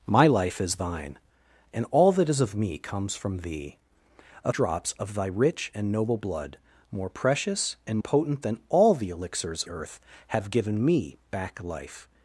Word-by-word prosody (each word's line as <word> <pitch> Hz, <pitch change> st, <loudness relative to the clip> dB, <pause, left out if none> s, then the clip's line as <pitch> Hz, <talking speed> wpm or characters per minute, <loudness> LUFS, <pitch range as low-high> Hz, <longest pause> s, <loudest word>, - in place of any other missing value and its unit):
My 155 Hz, +4 st, +8 dB
life 90 Hz, -11 st, +2 dB
is 95 Hz, -2 st, 0 dB
thine, 85 Hz, -7 st, -7 dB, 0.5 s
and 115 Hz, +1 st, -3 dB
all 185 Hz, +3 st, +8 dB
that 185 Hz, -4 st, +3 dB
is 145 Hz, -3 st, +2 dB
of 110 Hz, -6 st, 0 dB
me 105 Hz, -1 st, -2 dB
comes 100 Hz, -1 st, -5 dB
from 95 Hz, -2 st, -5 dB
thee. 80 Hz, -4 st, -9 dB, 0.7 s
A -, -, +1 dB
drops -, -, 0 dB
of 105 Hz, 0 st, -7 dB
thy 100 Hz, -2 st, -2 dB
rich 120 Hz, -, +1 dB
and 105 Hz, -1 st, -3 dB
noble 110 Hz, +2 st, 0 dB
blood, -, -, -7 dB, 0.3 s
more 95 Hz, -2 st, -5 dB
precious 145 Hz, -, 0 dB
and 110 Hz, -1 st, -2 dB
potent 145 Hz, +5 st, +1 dB
than 110 Hz, -2 st, -3 dB
all 205 Hz, +5 st, +8 dB
the 100 Hz, -, -5 dB
elixirs 85 Hz, -2 st, -4 dB
earth, -, -, -11 dB, 0.3 s
have 105 Hz, -2 st, -2 dB
given 105 Hz, 0 st, 0 dB
me 165 Hz, -1 st, +2 dB
back 95 Hz, -1 st, -7 dB
life. 85 Hz, -2 st, -11 dB
105 Hz, 170 wpm, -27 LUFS, 95-135 Hz, 0.7 s, My